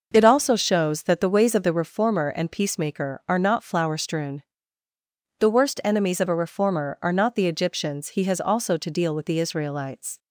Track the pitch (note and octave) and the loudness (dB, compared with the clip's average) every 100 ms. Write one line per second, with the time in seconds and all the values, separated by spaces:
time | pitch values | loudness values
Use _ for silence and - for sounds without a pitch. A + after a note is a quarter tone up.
0 | _ A3 A3 C#4 - A3 - F3+ D#3 D3+ | _ 6 6 6 2 0 2 2 2 -2
1 | - E3+ F#3 G3+ A#3 A3 F3+ E3 D#3+ - | 0 0 2 4 4 2 0 0 -4 -2
2 | A3 G3 D3 - E3 - G3+ - D3+ - | 0 0 -2 -4 -6 -2 -4 -2 -4 -4
3 | C#3+ C3 - F3+ F#3+ A#3 - F3+ D#3+ D#3 | -6 -6 -2 0 2 0 -2 -2 -2 -4
4 | - D#3+ C#3+ C#3 _ _ _ _ _ _ | -4 -4 -6 -10 _ _ _ _ _ _
5 | _ _ _ _ G#3+ A3+ C#4 - G#3 G#3+ | _ _ _ _ 2 4 2 0 -2 0
6 | F#3+ F3+ F#3 E3+ E3+ - G3 E3+ C#3+ - | 0 0 -2 -2 -2 -2 -2 0 -4 -4
7 | F3 F3+ A3+ A#3 F#3 D#3+ F3+ - D#3 C#3+ | -2 0 0 0 -2 0 -4 -2 -6 -6
8 | - - F#3+ F#3 - A3 - E3 E3+ D3+ | -6 -2 -2 -2 0 -2 0 -2 -2 -2
9 | E3+ D3+ D3+ E3 E3 D#3+ D3 C#3+ C3+ B2 | -2 -2 -2 -2 -2 -2 -4 -4 -8 -10
10 | - - _ | -14 -14 _